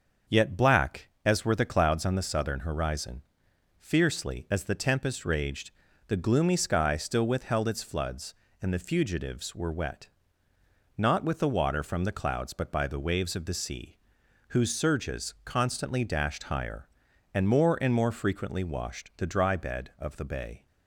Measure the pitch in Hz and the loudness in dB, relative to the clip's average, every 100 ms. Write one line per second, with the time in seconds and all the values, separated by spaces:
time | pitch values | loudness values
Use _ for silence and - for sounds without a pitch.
0 | _ _ _ 110 107 98 131 113 69 - | _ _ _ 4 4 4 6 6 4 -6
1 | - _ 107 107 113 110 117 95 80 80 | -20 _ 2 4 2 2 2 4 4 4
2 | 95 95 90 78 73 69 73 78 80 78 | 2 0 0 -2 0 -2 -2 -2 -2 -2
3 | - 64 _ _ _ _ _ _ - 151 | -6 -12 _ _ _ _ _ _ 0 2
4 | 170 - - 64 - 98 - 95 135 135 | 2 0 -6 -8 -2 -2 -2 -2 0 0
5 | 135 123 - 78 71 69 - _ _ _ | -2 -4 0 0 0 -6 -14 _ _ _
6 | - 98 107 127 170 180 - 87 76 76 | -4 -2 4 4 4 2 2 2 2 0
7 | - 117 117 127 - 113 110 - - 82 | 0 0 2 -2 0 0 0 -2 -4 -4
8 | 65 65 - - _ _ 95 90 - 170 | -4 -6 -14 -18 _ _ -2 -2 0 0
9 | 127 85 67 64 - - 85 82 76 - | 0 -2 -6 -8 -10 -6 -4 -2 -4 -6
10 | - _ _ _ _ _ _ _ _ - | -20 _ _ _ _ _ _ _ _ 0
11 | 110 170 160 160 151 107 69 73 76 90 | 2 2 0 0 0 2 2 0 -2 -2
12 | 92 - 73 64 64 - 80 76 71 71 | -2 -2 -4 -2 -6 -8 -4 -2 -2 -2
13 | 73 90 92 98 87 87 - 62 - _ | -2 0 -2 -4 -6 -6 -6 -8 -12 _
14 | _ _ _ _ _ 123 117 - 156 139 | _ _ _ _ _ 2 2 2 0 0
15 | - 60 - - - 123 123 - 135 127 | -2 -8 -8 -12 -4 0 0 -2 -4 -2
16 | 117 78 73 - - 69 58 55 - _ | 0 0 -2 -4 -6 -4 -4 -8 -14 _
17 | _ _ _ 98 95 127 165 165 131 117 | _ _ _ 0 4 4 4 2 0 2
18 | 117 113 101 - - 92 90 67 58 - | 0 0 -2 -2 -4 -4 -4 -4 -6 -10
19 | - - 87 98 92 95 71 64 - _ | -16 -6 -2 2 2 2 -2 -6 -8 _
20 | 78 - 71 69 58 - _ _ | -8 -6 -6 -6 -6 -12 _ _